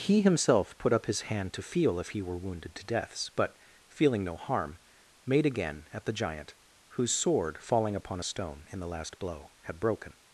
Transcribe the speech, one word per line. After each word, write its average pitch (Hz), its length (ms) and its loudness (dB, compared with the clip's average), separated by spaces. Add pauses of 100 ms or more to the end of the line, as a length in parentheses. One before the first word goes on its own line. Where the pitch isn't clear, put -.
He 208 200 6
himself 151 580 6
put 117 140 4
up 113 120 2
his 107 160 -2
hand 98 320 -4
to - 80 -8
feel 117 380 0
if 87 100 -6
he 104 140 -4
were 90 120 -4
wounded 87 380 -8
to - 100 -14
deaths, - 520 -4
but 104 200 0 (320)
feeling 123 360 2
no 87 120 -4
harm, 87 440 -4 (480)
made 143 180 4
again 82 480 -2
at 110 140 -6
the 117 40 -2
giant, 85 440 -6 (320)
whose - 260 0
sword 95 460 0
falling 110 360 0
upon 95 240 -6
a 90 40 -6
stone 78 500 -8
in 95 80 -8
the 87 80 -6
last 82 320 -8
blow 85 320 -8 (120)
had 82 140 -10
broken. 104 360 -2 (200)